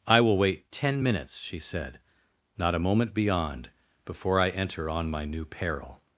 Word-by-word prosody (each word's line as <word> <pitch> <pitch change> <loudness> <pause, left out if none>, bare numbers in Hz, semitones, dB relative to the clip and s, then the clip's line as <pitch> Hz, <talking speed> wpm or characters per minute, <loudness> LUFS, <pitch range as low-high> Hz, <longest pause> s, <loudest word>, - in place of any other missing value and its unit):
"I 115 +1 +10
will 115 -3 +6
wait 95 -1 +1
ten 140 -1 0
minutes," 100 - 0
she - - -7
said, 65 -1 -6 0.6
"not 85 0 +1
a 85 - +1
moment 105 +5 +2
beyond, 85 - 0 0.3
before 95 0 0
I 95 0 +5
enter 90 -4 -3
on 80 0 -2
my 75 -1 -4
new 80 +2 -6
peril." 80 - -6
90 Hz, 175 wpm, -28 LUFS, 80-105 Hz, 0.6 s, I